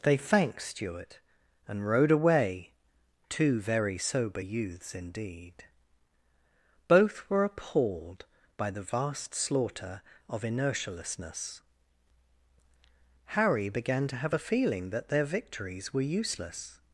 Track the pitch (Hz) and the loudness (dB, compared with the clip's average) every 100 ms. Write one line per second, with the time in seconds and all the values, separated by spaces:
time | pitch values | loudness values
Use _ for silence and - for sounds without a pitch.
0 | 147 139 - 208 143 - - - 98 87 | 4 2 4 2 2 -2 -12 -8 -8 -8
1 | 90 - _ _ _ _ - 104 104 113 | -12 -20 _ _ _ _ -8 -4 2 4
2 | 151 156 165 160 104 92 - _ _ _ | 6 6 6 6 4 -2 -14 _ _ _
3 | _ _ _ - 151 117 101 113 104 92 | _ _ _ 2 2 2 2 0 0 -2
4 | - 135 113 95 95 113 101 87 - 95 | -2 -2 -2 -4 -6 -4 -4 -8 -12 -10
5 | 87 107 104 85 87 - - _ _ _ | -10 -8 -10 -12 -16 -20 -20 _ _ _
6 | _ _ _ _ _ _ _ _ - 175 | _ _ _ _ _ _ _ _ 6 8
7 | 208 - - 196 202 - - 160 117 87 | 8 0 -2 0 0 -2 0 2 2 -2
8 | 85 90 - _ _ - 104 98 95 120 | -10 -16 -20 _ _ -6 -6 -4 -4 -2
9 | 143 139 - - - 139 113 - 95 95 | -2 -6 -8 -6 0 0 0 -4 -10 -12
10 | - - - 113 113 117 139 123 - 85 | -16 -20 -8 -6 -4 -2 -2 -2 -8 -10
11 | - - 82 - - - _ _ _ _ | -10 -10 -10 -10 -12 -14 _ _ _ _
12 | _ _ _ _ _ _ _ _ _ _ | _ _ _ _ _ _ _ _ _ _
13 | _ _ - 208 220 120 101 113 120 131 | _ _ -4 2 4 4 2 -2 0 0
14 | 139 123 151 156 - 240 247 95 92 110 | 0 -2 -2 -2 0 0 2 0 -2 -6
15 | - 147 147 190 - - 95 92 - 135 | 0 0 0 -4 -6 -10 -8 -8 -4 -2
16 | 139 185 220 - 87 - - - _ | 0 -2 -2 -6 -8 -10 -16 -20 _